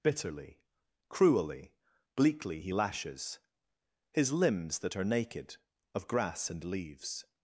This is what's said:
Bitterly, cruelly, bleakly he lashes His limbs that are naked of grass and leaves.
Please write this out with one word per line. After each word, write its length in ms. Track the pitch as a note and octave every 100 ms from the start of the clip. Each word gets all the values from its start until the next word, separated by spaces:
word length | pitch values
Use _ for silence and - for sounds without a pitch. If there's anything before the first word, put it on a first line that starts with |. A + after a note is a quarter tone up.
Bitterly, 560 | D3+ C#3+ F#2 D2 C#2 - _ _ _ _ _
cruelly, 640 | - F#3 A2+ D#2 C#2 D2+ _ _ _ _ -
bleakly 460 | D3 D3+ F#2+ D#2+
he 140 | F2
lashes 680 | F#2+ G2+ - D#2+ C2+ - - _ _ _ _ _ _ _
His 200 | - C3
limbs 460 | D#3 F3 G2 D#2+ -
that 160 | F#2 G2
are 80 |
naked 520 | G2 A#2 A2+ D#2 C2+ - _ _ _
of 120 | - -
grass 440 | A#2+ G2 - -
and 140 | E2+
leaves. 600 | E2+ F#2+ D#2+ C#2+ - - - _